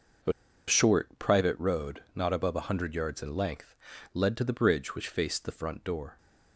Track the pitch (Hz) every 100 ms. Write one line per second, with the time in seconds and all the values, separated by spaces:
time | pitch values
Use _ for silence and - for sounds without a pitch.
0 | _ _ - - _ _ - - 113 95
1 | - - - 101 90 - 90 82 71 69
2 | - - 90 87 90 82 - 92 87 80
3 | 80 73 73 80 95 76 - _ - -
4 | - 90 98 113 123 117 110 78 67 -
5 | - - 78 - - - 82 76 - 82
6 | 69 - _ _ _